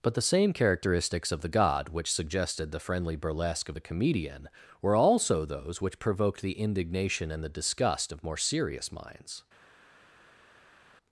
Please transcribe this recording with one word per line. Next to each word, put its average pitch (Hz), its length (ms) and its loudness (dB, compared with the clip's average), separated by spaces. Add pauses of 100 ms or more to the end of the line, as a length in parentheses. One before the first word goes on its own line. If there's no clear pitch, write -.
But 120 140 2
the 123 80 0
same 190 320 4
characteristics 90 760 2
of 82 120 -2
the 87 80 -4
god 78 400 4
which 80 220 -4
suggested 82 600 -2
the 78 80 -6
friendly 87 380 -2
burlesque 82 520 -2
of 76 60 -10
the 73 80 -10
comedian 82 680 -2 (320)
were 101 120 4
also 117 520 6
those 71 340 -8
which 95 180 -2
provoked 101 440 0
the 98 160 -4
indignation 92 760 -2
and 78 100 -6
the 78 60 -6
disgust - 640 0
of 78 100 -12
more 80 140 -4
serious 98 560 -4
minds. - 520 -14 (1700)